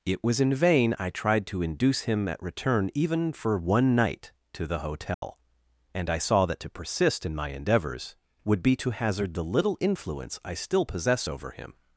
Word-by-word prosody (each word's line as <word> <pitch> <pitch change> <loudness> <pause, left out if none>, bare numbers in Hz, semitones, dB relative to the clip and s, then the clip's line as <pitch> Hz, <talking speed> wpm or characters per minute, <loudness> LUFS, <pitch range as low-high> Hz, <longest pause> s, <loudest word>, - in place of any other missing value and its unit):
It 95 +1 -2
was 120 +3 +2
in 135 0 +4
vain 135 -6 +5
I 90 -1 -3
tried 105 +1 +1
to 95 -4 -4
induce 85 - +1
him 105 -4 -1
at - - -6
return, 95 +3 0
even 165 +1 0
for 110 -5 -1
one 120 +9 +3
night, 115 -4 0 0.2
to - - -5
the 85 -2 -3
hotel; 75 -3 -7 0.5
and 90 -2 -4
I 80 - +1
saw 95 +2 +4
that 85 - -5
to - - -9
persist - - 0
in 80 - -4
my 75 -1 -4
endeavors 70 - -1 0.3
would 105 -4 +2
be 130 0 +5
to 125 - -2
hazard 105 -5 -2
the 85 - -3
little 180 - +1
influence 80 - -3
I - - -6
still 190 -3 0
possess 120 +6 0
over 70 -4 -7
him. - - -14
105 Hz, 195 wpm, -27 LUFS, 85-130 Hz, 0.5 s, vain